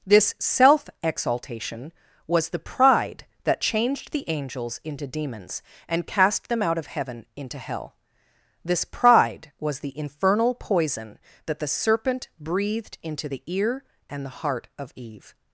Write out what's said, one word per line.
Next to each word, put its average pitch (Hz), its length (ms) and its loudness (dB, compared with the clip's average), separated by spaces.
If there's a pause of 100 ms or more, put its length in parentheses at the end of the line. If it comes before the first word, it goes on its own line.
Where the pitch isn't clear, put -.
This 208 340 6
self - 500 6 (140)
exaltation 123 880 -4 (320)
was 165 240 0
the - 160 -6
pride 190 640 2 (160)
that - 180 2
changed 240 500 -2
the 285 160 -4
angels 135 560 -4
into 147 220 -6
demons 123 560 -6 (260)
and 170 200 -2
cast 202 400 2
them 233 160 -2
out 165 160 0
of 160 80 -8
heaven 120 480 -6
into 139 240 -8
hell. 110 360 -8 (680)
This 170 200 0
pride 143 760 4
was 147 220 -4
the 143 160 -8
infernal 202 580 0
poison 147 640 -2 (260)
that 151 140 -4
the 147 80 -4
serpent 240 600 -2 (100)
breathed 202 640 -4
into 151 260 -6
the 131 180 -6
ear 208 380 -2 (240)
and 143 160 -6
the 135 160 -10
heart 135 280 -4 (100)
of 143 180 -10
Eve. 113 380 -14 (200)